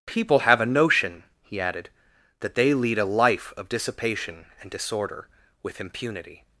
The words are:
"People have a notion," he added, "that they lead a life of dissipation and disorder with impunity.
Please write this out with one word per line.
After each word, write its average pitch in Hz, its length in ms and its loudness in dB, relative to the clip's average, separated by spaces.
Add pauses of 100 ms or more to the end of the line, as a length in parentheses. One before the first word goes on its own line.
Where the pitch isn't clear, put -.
"People 156 340 2
have 117 220 6
a 113 40 2
notion," 123 580 2 (200)
he 101 160 -8
added, 87 300 -6 (500)
"that - 160 -8
they 135 180 4
lead 120 240 0
a 104 80 2
life 107 500 2
of 98 140 -12
dissipation 107 760 -4 (160)
and 95 100 -14
disorder 95 560 -6 (360)
with - 160 -8
impunity. 95 640 -10 (160)